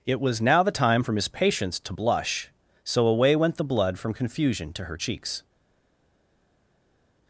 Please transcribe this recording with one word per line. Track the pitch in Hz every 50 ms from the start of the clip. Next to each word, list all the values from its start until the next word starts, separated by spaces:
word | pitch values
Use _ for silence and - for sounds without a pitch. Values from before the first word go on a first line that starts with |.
| _
It | - 131 110
was | 135 131 117 110
now | 113 123 151 175 185
the | 202
time | - - 131 117 113 117 120
for | -
Miss | 110 104 95
Patience | - - - 185 202 196 - 104 92 85 -
to | _ -
blush: | 95 85 104 117 104 80 73 - - - - - _ _ _ _ _ _ _
so | - - 123 117
away | 113 113 113 127 139 151
went | 151 160 165 160
the | - 160
blood | 135 135 113 98 92 92 -
from | - 113
confusion | 107 - 127 113 - - 151 139 110 - 87 76 80
to | - 92
her | 80 80
cheeks. | - - - 107 - - - - - _ _ _ _ _ _ _ _ _ _ _ _ _ _ _ _ _ _ _ _ _ _ _ _ _ _ _ _ _ _ _ _ _ _ _ _ _